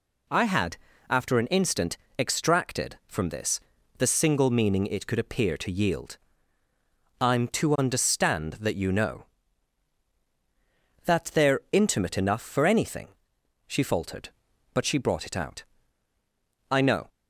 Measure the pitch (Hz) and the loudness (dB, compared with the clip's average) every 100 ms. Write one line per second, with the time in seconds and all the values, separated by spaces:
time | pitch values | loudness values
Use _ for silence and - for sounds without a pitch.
0 | _ _ _ 156 226 170 85 - _ _ | _ _ _ 0 2 0 -2 -6 _ _
1 | - 127 - 123 117 190 180 - 87 - | -2 -2 2 0 2 0 0 -2 -4 -4
2 | _ - 131 - - 170 - - - - | _ -6 -4 -2 2 2 0 -8 -8 -10
3 | _ - 87 73 - - _ _ _ _ | _ -4 -4 -4 -6 -6 _ _ _ _
4 | 123 - 160 143 131 120 107 95 101 98 | 0 2 2 4 4 4 2 2 0 -4
5 | - 113 - - 101 73 - 92 104 71 | -4 -4 -2 -2 -2 -2 -6 -2 0 -2
6 | - - _ _ _ _ _ _ _ _ | -6 -18 _ _ _ _ _ _ _ _
7 | _ _ 123 123 120 - 156 143 131 123 | _ _ 2 2 0 -2 0 2 2 0
8 | - - 180 92 78 80 107 87 95 95 | -2 0 0 0 -4 -4 -4 -2 0 0
9 | 104 64 - _ _ _ _ _ _ _ | -2 -4 -18 _ _ _ _ _ _ _
10 | _ _ _ _ _ _ _ _ _ _ | _ _ _ _ _ _ _ _ _ _
11 | - 165 - - 147 135 _ 190 208 - | 0 0 2 2 4 2 _ 2 2 0
12 | 87 - 98 110 - - 160 220 135 - | -2 0 0 -2 -2 0 2 2 0 -8
13 | - _ _ _ _ _ _ - 135 92 | -14 _ _ _ _ _ _ -4 0 -2
14 | 78 - - _ _ _ _ - - 147 | -2 -12 -16 _ _ _ _ -4 -2 0
15 | 120 85 - 98 73 - - _ _ _ | 0 -2 -4 -6 -6 -10 -20 _ _ _
16 | _ _ _ _ _ _ _ 135 135 98 | _ _ _ _ _ _ _ 2 4 2
17 | - _ | -2 _